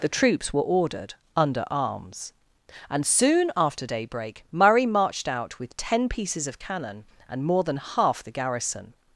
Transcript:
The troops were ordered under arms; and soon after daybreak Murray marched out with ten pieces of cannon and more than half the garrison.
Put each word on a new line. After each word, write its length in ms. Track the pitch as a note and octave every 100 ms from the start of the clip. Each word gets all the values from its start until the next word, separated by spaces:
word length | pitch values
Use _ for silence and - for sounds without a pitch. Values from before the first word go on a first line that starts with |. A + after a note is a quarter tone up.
The 80 | D3+
troops 420 | - B3+ F#3 -
were 120 | C#3+
ordered 500 | - F3+ E3 - F#2+ - _
under 280 | - D3 B2 -
arms; 640 | C#3+ B2 G2+ F2+ - - _ _ _ _ - -
and 160 | C#3+
soon 460 | D3 - B3+ E4+ F4+
after 300 | - D#3 -
daybreak 600 | B2 A2+ A2+ A#2+ A2 - _
Murray 360 | E3 G3 A3+ B3+
marched 400 | G#3 F#3+ - -
out 320 | B2+ A2 -
with 160 | B2
ten 320 | - - A#3 B3
pieces 400 | A3+ G3 E3+ C#3
of 140 | -
cannon 460 | - F#3+ A#2 G2+ - _ -
and 140 | B2+
more 200 | D3+ F3+
than 140 | E3 C#3
half 460 | - - F#3 B2
the 80 | -
garrison. 640 | B2 B2+ B2 - G2+ G#2 _ _